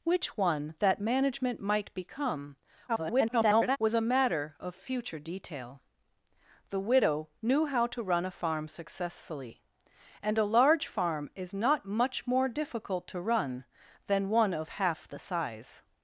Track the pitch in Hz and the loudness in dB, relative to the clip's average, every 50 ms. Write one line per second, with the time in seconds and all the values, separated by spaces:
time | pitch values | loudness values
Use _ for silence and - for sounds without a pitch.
0 | _ 330 349 349 - - - - 196 180 156 147 147 151 160 _ - 190 185 - | _ 0 0 0 0 -4 -2 0 2 2 2 0 -2 -6 -4 _ 2 2 2 2
1 | 202 220 247 262 269 277 254 - 254 247 240 - - 202 208 214 208 - _ 190 | 0 0 2 2 2 0 0 0 -2 -2 -2 -2 -2 -2 0 -2 -2 -4 _ -10
2 | 180 _ - 262 294 247 170 143 143 147 139 _ _ _ _ _ - - 233 220 | -10 _ -8 -4 -2 -2 -2 -4 -6 -10 -14 _ _ _ _ _ -4 -4 -2 -2
3 | 165 - 214 262 226 226 - 233 220 214 202 226 233 220 269 - 220 220 220 226 | 0 2 2 2 2 4 2 4 4 6 4 4 4 2 0 0 2 2 2 2
4 | 226 226 247 262 262 240 185 151 143 156 - _ - 180 170 - - - 262 247 | 0 2 2 2 2 2 0 -2 -4 -6 -10 _ -10 -10 -10 -10 -8 -6 -6 -4
5 | 240 - - 151 151 160 180 190 - - 170 135 123 123 139 131 _ _ _ _ | -4 -6 -10 -8 -8 -8 -8 -8 -8 -10 -10 -10 -10 -10 -14 -18 _ _ _ _
6 | _ _ _ _ _ _ _ _ _ _ - _ _ _ - 190 196 208 254 262 | _ _ _ _ _ _ _ _ _ _ -20 _ _ _ -4 -2 2 4 4 6
7 | 226 165 147 151 156 _ _ _ - 226 262 294 320 285 277 247 233 240 - 247 | 6 4 2 0 -4 _ _ _ 0 2 4 4 2 2 2 0 0 0 -2 -6
8 | 214 185 175 170 175 185 - - 180 165 160 156 156 151 - - 160 - - - | 0 0 0 0 0 -4 -6 -4 -2 -2 -2 -2 -4 -6 -10 -12 -14 -12 -6 -6
9 | 180 175 - - - - 160 139 135 117 - _ _ _ _ _ _ _ _ _ | -6 -6 -6 -10 -10 -10 -8 -8 -8 -10 -12 _ _ _ _ _ _ _ _ _
10 | - - - - - 214 214 220 214 208 214 233 262 285 320 294 - - - - | -20 -20 -20 -6 -4 0 2 2 2 4 4 6 6 6 4 2 0 -6 -2 -2
11 | 180 170 160 147 147 - _ - 185 180 202 196 208 254 302 - - 196 202 226 | 0 0 0 -2 -6 -8 _ -10 -8 -6 -4 -2 2 2 2 0 0 -4 0 0
12 | 247 262 - - - 247 247 262 262 262 220 294 302 - - 220 - - 190 180 | 0 0 -2 -6 -4 0 0 2 0 0 -2 -4 -6 -4 -6 -8 -4 -2 -4 -4
13 | - - - 180 175 214 233 220 156 131 127 127 - _ _ _ - - - _ | -4 -6 -8 -6 -2 0 0 0 0 -2 -4 -8 -10 _ _ _ -20 -20 -20 _
14 | _ - 202 196 196 190 214 233 220 196 180 156 160 - - - 196 175 160 - | _ 0 0 0 2 2 2 2 4 2 0 -2 -4 -6 -4 0 0 0 0 -2
15 | - - - 139 - - 185 170 156 123 113 110 117 - - - _ _ _ _ | -8 -14 -12 -12 -8 -4 -2 -2 -2 -4 -6 -10 -14 -16 -20 -20 _ _ _ _